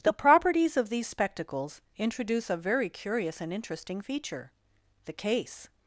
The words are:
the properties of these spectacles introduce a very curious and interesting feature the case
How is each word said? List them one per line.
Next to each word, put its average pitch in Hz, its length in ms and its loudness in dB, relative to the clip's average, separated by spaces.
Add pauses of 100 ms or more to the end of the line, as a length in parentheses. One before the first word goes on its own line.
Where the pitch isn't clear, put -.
the 320 100 4
properties 330 640 6
of 226 120 2
these 233 180 -2
spectacles 151 720 -4 (160)
introduce 226 500 -2
a 185 80 0
very 196 320 -2
curious 196 520 -4
and 165 120 -6
interesting 190 480 -8
feature 202 540 -8 (540)
the 156 80 -10
case - 560 -4 (160)